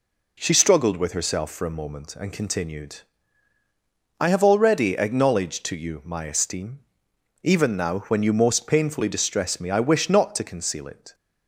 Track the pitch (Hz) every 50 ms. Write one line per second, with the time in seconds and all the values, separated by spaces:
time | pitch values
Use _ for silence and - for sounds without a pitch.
0 | _ _ _ _ _ _ _ _ - - 165 - - - 190 160 123 107 92 82
1 | 90 85 - 90 82 - - 85 76 - - - 90 82 80 80 76 73 73 71
2 | 73 - - - 101 98 - - 107 95 - 101 87 80 78 76 76 71 - -
3 | _ _ _ _ _ _ _ _ _ _ _ _ _ _ _ _ _ _ _ _
4 | _ _ _ _ 160 170 190 185 196 202 202 208 226 220 214 156 117 95 90 -
5 | 101 110 120 131 135 135 123 101 92 80 - - - - 95 80 80 82 80 73
6 | 71 85 85 82 80 73 71 - - - - 92 92 113 131 143 _ _ _ _
7 | _ _ _ _ _ _ _ _ - 151 185 175 156 123 104 90 87 85 90 98
8 | - - 113 104 107 107 107 110 117 120 - - - - 151 156 156 151 147 -
9 | 113 104 - - - - - 101 92 - - - 90 87 95 107 120 139 160 147
10 | - - 180 208 - - - - 113 - - 87 82 - - 78 69 71 - _
11 | _ - _ _ _ _ _ _ _